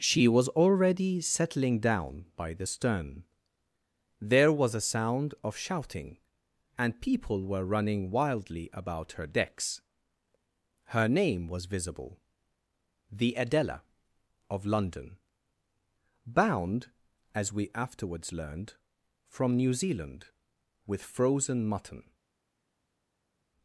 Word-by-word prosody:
She 120 - +7
was 125 +3 +6
already 185 +1 +4
settling 145 -7 +2
down 90 - -1
by 80 -1 -7
the 95 - -7
stern. 90 - -3 1.0
There 135 +8 +7
was 130 -6 +2
a 110 -2 0
sound 120 +6 0
of 105 0 -5
shouting - - -6 0.6
and 120 -1 -1
people 125 - -1
were 95 -1 -3
running 105 -1 0
wildly 105 - -1
about 85 -4 -9
her - - -6
decks. - - -1 1.1
Her 110 -1 +4
name 125 - +2
was 90 +1 -6
visible, 90 -2 -7 0.9
the 120 +4 0
Adela, 130 +5 0 0.7
of 100 0 -5
London, 100 -3 -2 1.1
bound, 115 0 +1 0.4
as 105 -1 -1
we 105 0 -3
afterwards 105 - -6
learned, 85 +3 -9 0.5
from 125 -2 0
New 130 0 +3
Zealand 125 - -4 0.6
with 100 -1 -4
frozen 130 -2 +1
mutton. 100 -3 -7
110 Hz, 105 wpm, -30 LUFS, 95-130 Hz, 1.1 s, She